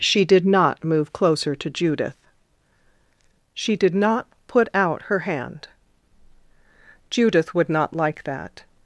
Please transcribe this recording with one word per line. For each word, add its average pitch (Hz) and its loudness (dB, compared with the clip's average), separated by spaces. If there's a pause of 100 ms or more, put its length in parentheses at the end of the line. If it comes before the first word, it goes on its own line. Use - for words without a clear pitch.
She 202 2
did 185 4
not 190 2
move 156 0
closer 156 0
to 156 -8
Judith, 143 -4 (1400)
she - -2
did 185 2
not 214 0 (200)
put 233 2
out 185 -2
her 196 -4
hand. 147 -8 (1400)
Judith 190 2
would 170 0
not 156 -2
like 156 -4
that. 147 -10 (220)